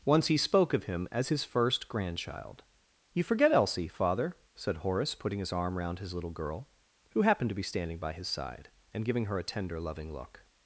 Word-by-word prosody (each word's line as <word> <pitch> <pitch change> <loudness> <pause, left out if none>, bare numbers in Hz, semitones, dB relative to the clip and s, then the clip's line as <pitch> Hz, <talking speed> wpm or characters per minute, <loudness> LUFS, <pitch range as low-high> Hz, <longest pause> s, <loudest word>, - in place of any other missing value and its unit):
Once 155 +3 +6
he 155 -2 +5
spoke 175 +2 +5
of 140 - +2
him 90 -2 -4
as 120 +3 -1
his 150 -3 +2
first 120 +1 +2
grandchild. 90 -6 -6 0.5
"You 175 - +2
forget 260 - +6
Elsie, 90 - +4
father," - - 0 0.2
said - - -3
Horace, 95 - 0
putting 100 -1 -4
his 95 -2 -3
arm 90 +1 -1
round 85 0 -4
his 95 -2 -8
little 85 -1 -6
girl, 80 - -7 0.4
who - - +3
happened 210 - +5
to 100 - -4
be 100 - -4
standing 85 -3 -4
by 80 -1 -4
his 90 +2 -8
side, - - -5 0.2
and 110 - -4
giving 120 -1 +1
her 100 -1 -2
a 90 - -3
tender, 90 -5 -5
loving 80 -1 -7
look. - - -12
95 Hz, 210 wpm, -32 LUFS, 85-130 Hz, 0.5 s, Once